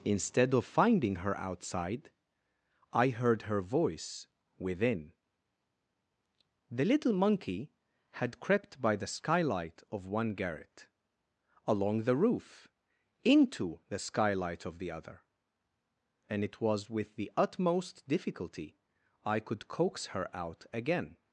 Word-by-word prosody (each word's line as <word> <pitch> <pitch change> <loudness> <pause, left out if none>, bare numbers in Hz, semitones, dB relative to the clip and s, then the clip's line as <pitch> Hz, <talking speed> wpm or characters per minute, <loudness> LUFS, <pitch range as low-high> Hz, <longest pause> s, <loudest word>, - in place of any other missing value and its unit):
Instead 125 +6 +3
of 125 -3 +5
finding 185 - +4
her 100 +3 -2
outside, 95 +3 -5 0.8
I 120 +3 +6
heard 120 -3 +2
her 105 0 -1
voice 90 - -1 0.3
within. 90 -3 -1 1.6
The 125 +3 +1
little 280 -2 +4
monkey 190 - +1 0.4
had 120 -2 -4
crept 190 -7 +1
by 110 -3 +4
the 100 -1 -5
skylight 125 - 0
of 100 -4 -7
one 110 +1 -1
garret, 90 -6 -7 0.8
along 105 +1 +2
the 125 +2 +4
roof, 225 - 0 0.6
into 260 - +5
the - - -5
skylight 95 -5 0
of 85 -2 -9
the 90 -2 -6
other, 80 -2 -13 1.1
and 105 0 -1
it 100 - -10
was 105 -2 +1
with 105 -1 -5
the 100 -2 -6
utmost 185 -2 +1
difficulty - - -4 0.5
I - - +1
could - - -7
coax - - -1
her - - -5
out 85 -2 -8
again. - - -2
105 Hz, 120 wpm, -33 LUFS, 95-130 Hz, 1.6 s, I